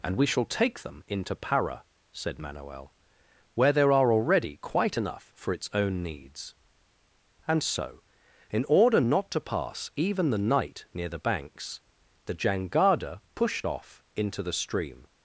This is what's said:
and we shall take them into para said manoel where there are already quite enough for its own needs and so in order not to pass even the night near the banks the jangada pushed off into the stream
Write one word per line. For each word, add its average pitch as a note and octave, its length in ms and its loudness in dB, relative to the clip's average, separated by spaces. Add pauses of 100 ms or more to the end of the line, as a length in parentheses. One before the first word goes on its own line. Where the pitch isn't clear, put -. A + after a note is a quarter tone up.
and F#2 140 -2
we C#3 80 4
shall B2 200 0
take - 340 -2
them - 280 -14
into G2 280 -4
para F2 480 -2 (280)
said C#2 280 -8
manoel C#2+ 520 -12 (600)
where B2+ 180 4
there C#3+ 200 4
are C3+ 200 6
already A2+ 460 2
quite - 400 -2
enough - 400 -4
for - 180 -4
its - 200 -6
own G2 300 0
needs C#2+ 520 -10 (920)
and D#3+ 160 2
so B1+ 400 -6 (480)
in A#2 140 0
order G3+ 360 6
not C#3 320 2
to D#3 80 -2
pass - 560 -6
even F3+ 340 0
the G#2+ 80 2
night G2+ 560 0
near F2 160 -4
the D#2+ 80 -6
banks D2+ 600 -6 (460)
the - 80 -4
jangada G2 880 0 (140)
pushed - 320 -2
off - 380 -6 (120)
into G2+ 280 -4
the F2 100 -4
stream C2+ 540 -6 (160)